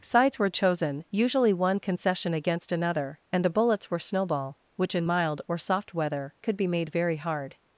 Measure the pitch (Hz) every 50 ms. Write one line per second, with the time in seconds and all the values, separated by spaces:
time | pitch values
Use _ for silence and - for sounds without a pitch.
0 | - - - 240 254 269 - - 208 196 - - 202 185 180 170 165 147 139 147
1 | 165 _ - 202 233 247 - 269 247 220 196 175 185 185 190 202 - - 180 -
2 | - 185 180 - - 175 165 156 147 180 170 170 - - 180 165 170 170 170 156
3 | 139 135 147 _ _ _ - 180 180 175 165 208 226 240 220 196 - - 175 170
4 | - - 202 190 190 175 156 139 135 135 131 _ _ _ _ - 185 180 - 175
5 | 165 165 175 180 170 156 151 147 - - 170 170 - - 185 196 202 - - 165
6 | 156 151 147 139 139 139 _ _ - 226 202 190 196 180 175 170 165 151 - 170
7 | 175 175 160 147 151 170 156 147 139 135 - _ _ _ _